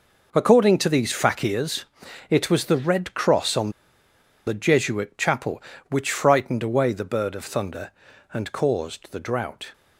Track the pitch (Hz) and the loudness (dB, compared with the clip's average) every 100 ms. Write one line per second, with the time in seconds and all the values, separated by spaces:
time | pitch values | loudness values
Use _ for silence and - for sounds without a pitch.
0 | _ _ _ 156 - 240 208 185 160 151 | _ _ _ 0 6 6 8 4 2 0
1 | 113 - 123 - 113 101 160 - - _ | 0 0 0 0 -2 -2 -4 -8 -12 _
2 | - - - 151 - 170 - 151 147 185 | -20 -20 0 0 2 -2 0 0 0 -2
3 | 180 - - 123 - 131 107 - _ _ | -4 -2 2 2 2 -2 -4 -6 _ _
4 | _ _ _ _ - 107 170 143 - 104 | _ _ _ _ -8 -4 2 2 2 -4
5 | 101 - - 135 - 80 - - _ - | -6 -2 -2 -2 -4 -8 -14 -20 _ -4
6 | - - 143 139 - 120 113 127 131 101 | -4 2 4 4 2 -4 -2 0 0 -2
7 | 101 113 104 101 - 117 95 82 - _ | -4 -4 -4 -6 -8 -6 -6 -10 -14 _
8 | - - _ 117 101 - 147 104 80 - | -20 -20 _ -8 -8 -2 -2 0 -6 -12
9 | - 92 82 123 90 - - _ _ | -14 -12 -6 -6 -6 -10 -20 _ _